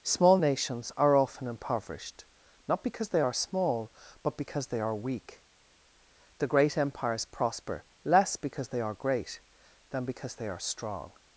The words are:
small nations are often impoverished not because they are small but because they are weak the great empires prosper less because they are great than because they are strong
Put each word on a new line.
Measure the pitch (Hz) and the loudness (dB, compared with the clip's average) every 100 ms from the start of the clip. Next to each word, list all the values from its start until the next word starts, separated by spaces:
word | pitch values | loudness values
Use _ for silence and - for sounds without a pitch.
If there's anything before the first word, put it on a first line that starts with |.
small | - - 180 | -4 4 8
nations | 190 151 135 - 120 - - | 8 6 2 -2 -6 -8 2
are | 147 139 | 6 6
often | 135 - 127 | 4 -2 -8
impoverished | 117 - 117 - 78 - - - _ _ _ - | -8 -4 -4 -4 -12 -12 -16 -20 _ _ _ -4
not | 175 | -2
because | 240 - 220 | -2 -6 -2
they | 170 | 2
are | 131 | 2
small | - - 190 175 117 113 - - - | 0 -4 0 0 0 -4 -14 -20 -6
but | 147 - | -4 -4
because | - 147 131 | -4 -4 -4
they | 117 | -2
are | 110 107 | -2 -2
weak | 123 123 - - _ _ _ _ _ _ _ _ _ _ | -4 -6 -8 -20 _ _ _ _ _ _ _ _ _ _
the | 139 | 2
great | 143 147 160 | 4 4 2
empires | 143 - 120 113 - | -2 -2 -4 -4 -8
prosper | - 120 - - 78 - _ | -2 -2 -2 -8 -8 -8 _
less | 143 175 196 - | 2 4 4 -4
because | 139 - 123 | -8 -6 -6
they | 123 | -4
are | 107 | -4
great | 104 131 127 82 - _ _ _ _ _ | -4 -2 -2 -4 -14 _ _ _ _ _
than | 131 123 | -6 -6
because | 127 123 - | -6 -10 -8
they | 110 | -8
are | 90 | -6
strong | - - 110 95 69 - _ | -8 -8 -6 -6 -10 -16 _